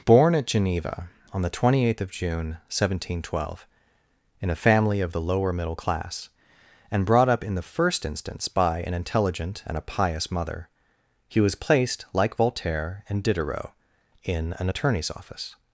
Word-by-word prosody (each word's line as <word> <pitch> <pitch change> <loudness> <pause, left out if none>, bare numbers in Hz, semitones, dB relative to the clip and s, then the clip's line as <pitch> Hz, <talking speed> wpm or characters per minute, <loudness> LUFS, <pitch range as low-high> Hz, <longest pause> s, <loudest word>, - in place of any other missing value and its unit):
Born 125 +9 +9
at 150 -7 +1
Geneva 90 -4 -1 0.2
on 95 -1 -2
the 85 - 0
twenty 125 +8 +3
eighth 115 -5 +2
of 95 - -3
June, 80 -3 -4
seventeen 90 -4 -1
twelve, - - -6 0.7
in 95 - -3
a 85 - 0
family 110 +2 +5
of 90 -3 -2
the 85 - -3
lower 95 +3 0
middle 85 -2 -4
class, - - -4 0.6
and 100 -3 +1
brought 125 +3 +7
up 120 - +2
in 105 -3 -4
the 90 - -3
first 180 - +1
instance 75 - -4
by 80 +1 +1
an 90 +1 -5
intelligent 90 0 -2
and 85 - -7
a 75 - -3
pious 85 -3 -1
mother, 85 -3 -5 0.6
he 110 - +2
was 100 -2 +4
placed, 125 +3 +2
like - - +1
Voltaire 95 -5 -1
and 100 0 -2
Diderot, - - -2 0.5
in 85 -2 -3
an 95 0 -2
attorney's 95 -3 0
office. - - -11
95 Hz, 170 wpm, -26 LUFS, 85-110 Hz, 0.7 s, Born